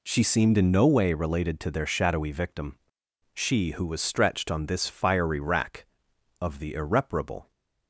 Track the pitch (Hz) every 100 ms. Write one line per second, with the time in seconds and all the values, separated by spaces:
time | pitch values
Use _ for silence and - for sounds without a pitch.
0 | - - 110 113 110 104 92 92 143 135
1 | 92 80 80 85 85 78 85 76 78 -
2 | 90 82 76 73 87 - 73 - _ _
3 | _ _ _ - - 123 87 - 87 80
4 | - - 104 - - 82 76 90 - -
5 | 92 92 82 76 73 85 - - _ _
6 | _ _ _ _ 87 71 78 - 76 113
7 | - 82 69 50 - _ _ _